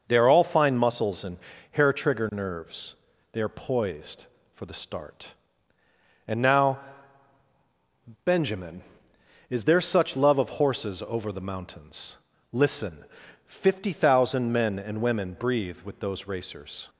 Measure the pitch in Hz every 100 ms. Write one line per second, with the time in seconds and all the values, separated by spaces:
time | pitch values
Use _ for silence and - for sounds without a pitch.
0 | _ 120 120 160 175 160 147 123 120 -
1 | 107 90 95 87 - - _ - 143 139
2 | 151 113 110 101 98 85 80 - - -
3 | _ _ _ 113 107 - - 127 101 76
4 | 80 - - _ _ _ 85 90 - 87
5 | 73 _ - _ _ _ _ _ _ _
6 | _ _ - 113 131 139 139 131 - -
7 | - _ _ _ _ _ _ _ _ _
8 | - 113 - 180 139 101 87 90 - _
9 | _ _ _ _ _ 123 101 175 - 185
10 | 156 135 143 139 120 - 147 123 107 90
11 | 104 113 104 95 95 95 90 85 73 -
12 | - - _ _ _ 117 143 - 107 76
13 | - - - - _ - 190 190 208 -
14 | 151 131 123 131 120 117 113 98 104 107
15 | 120 113 92 90 123 123 92 85 98 -
16 | 101 95 - 95 85 76 73 - -